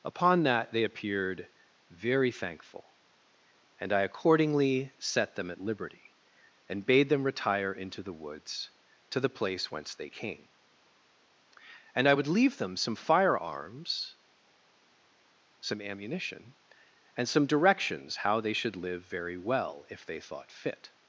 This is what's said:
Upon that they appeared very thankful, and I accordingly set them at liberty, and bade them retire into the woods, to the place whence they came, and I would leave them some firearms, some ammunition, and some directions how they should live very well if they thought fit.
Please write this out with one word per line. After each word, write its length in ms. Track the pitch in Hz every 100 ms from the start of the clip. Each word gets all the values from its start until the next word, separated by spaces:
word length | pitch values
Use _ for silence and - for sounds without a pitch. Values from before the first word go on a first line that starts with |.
Upon 400 | - - 180 180
that 300 | 147 120 117
they 100 | 113
appeared 640 | 107 - 104 101 95 90 87 _ _ _ _
very 420 | 85 113 135 127
thankful, 640 | - 92 80 - - _ _ _ _ _ _ _ _ _ _
and 140 | 95
I 80 | 101
accordingly 920 | 98 - 170 156 156 147 135 131 139 _
set 380 | - - 104
them 160 | - 90
at 120 | 87
liberty, 540 | 98 101 85 - - _ _ _ _ _ _
and 160 | 98
bade 240 | 98 131 143
them 160 | 143
retire 480 | 135 - 104 101 98
into 280 | 95 95 -
the 120 | 95
woods, 580 | 80 76 78 - - - _ _ _ _
to 100 | 135
the 100 | 131
place 420 | - 101 92 -
whence 220 | 76 73
they 160 | - 76
came, 400 | - 110 85 67 _ _ _ _ _ _ _ _ _ _ - - - -
and 120 | 123 139
I 60 |
would 160 | 139 143
leave 300 | 185 262 -
them 180 | 98 92
some 180 | -
firearms, 1200 | 107 - 165 190 113 82 71 82 123 170 - - - _ _ _ _ _ _ _ _ _ _ _ _ _ _
some 220 | - 104
ammunition, 760 | 101 98 104 175 - - 107 - _ - _ _ _ -
and 120 | 123
some 200 | 156 139
directions 680 | 151 180 190 - 76 69 -
how 220 | 101 110
they 140 | 107
should 220 | 107 117 95
live 280 | 90 90
very 320 | 92 90 87 90
well 500 | 98 127 87 73 76
if 160 | - -
they 140 | 80
thought 300 | - 71 -
fit. 420 | - 139 - - _